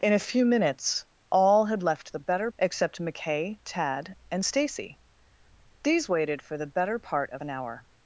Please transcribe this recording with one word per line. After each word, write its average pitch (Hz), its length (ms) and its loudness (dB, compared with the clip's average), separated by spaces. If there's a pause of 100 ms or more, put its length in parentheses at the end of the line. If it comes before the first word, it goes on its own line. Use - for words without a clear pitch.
In 208 120 4
a 208 60 4
few 247 260 2
minutes 214 600 2 (260)
all 196 340 6
had 208 180 -2
left 160 280 -2
the 180 80 -8
better, 185 400 -2
except 180 420 0
McKay, 165 640 -4
Tad 156 540 -4 (120)
and 185 160 -2
Stacy. 269 560 -4 (840)
These 311 260 2
waited 151 320 0
for - 160 -8
the 151 80 -4
better 185 340 -2
part 143 340 -2
of 139 100 -10
an 147 80 -8
hour. 123 360 -8 (200)